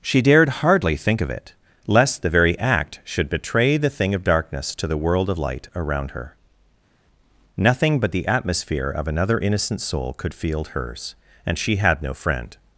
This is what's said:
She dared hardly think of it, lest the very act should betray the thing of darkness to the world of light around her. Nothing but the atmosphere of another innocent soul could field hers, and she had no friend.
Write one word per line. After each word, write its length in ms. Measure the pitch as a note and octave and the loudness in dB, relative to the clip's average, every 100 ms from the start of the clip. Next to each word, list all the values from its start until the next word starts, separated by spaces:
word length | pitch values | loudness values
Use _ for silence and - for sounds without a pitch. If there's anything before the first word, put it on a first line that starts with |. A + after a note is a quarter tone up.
She 200 | - C3 | 2 2
dared 280 | B2+ D3+ D#3 | 6 6 6
hardly 480 | - D#3 F#3+ F2 D2 | 2 2 4 2 0
think 240 | - A2 | 0 0
of 80 | C#2+ | -2
it, 240 | A#1 - _ _ _ | -6 -10 _ _ _
lest 360 | - G#2+ C3+ - | 2 4 4 0
the 80 | F2 | 2
very 280 | E2+ E2+ - | 4 4 2
act 420 | A#2+ G2 D2 - | 0 0 -2 -12
should 260 | - - D2 | -8 -4 -2
betray 480 | E2 - A2+ B2+ D3+ | -4 -2 0 2 2
the 120 | D3 | -2
thing 260 | - G2 | 0 -2
of 80 | G2 | 0
darkness 520 | F#2 D#2+ - C#2 - | 2 2 0 -8 -8
to 120 | - D#2 | -6 -4
the 100 | D#2 | -2
world 320 | E2 F2+ F#2+ | 0 0 0
of 100 | F2 | -2
light 320 | C#2 B1+ - | -4 -6 -10
around 360 | F2+ D2+ C#2+ C#2 | -6 -4 -4 -4
her. 240 | A#1 B1 _ _ _ _ _ _ _ _ _ _ _ _ - | -10 -14 _ _ _ _ _ _ _ _ _ _ _ _ 0
Nothing 420 | G#2 B2+ D#3 D3 | 2 4 2 2
but 120 | G#2+ | 0
the 160 | F#2 D2 | -2 -2
atmosphere 600 | B2 F2+ F2 - D2+ C2+ | -2 -2 -4 -2 -4 -2
of 180 | D2+ D#2 | -2 -2
another 300 | D#2 G2 A2+ | -2 0 0
innocent 440 | G2+ G#2 - G2+ | 0 -2 -2 -6
soul 320 | - D2+ B1+ | -4 -4 -6
could 200 | - D#2+ | -6 -8
field 360 | - E2+ D#2 D#2 | -4 -4 -4 -4
hers, 460 | C#2 A#1+ A#1 - - _ _ - | -6 -8 -10 -16 -18 _ _ -6
and 120 | E2+ | -4
she 180 | - G2+ | -2 2
had 260 | G2+ D2 | 2 0
no 120 | C#2+ | -4
friend. 420 | C2+ E2+ C2 A1+ - _ | -4 -4 -4 -6 -18 _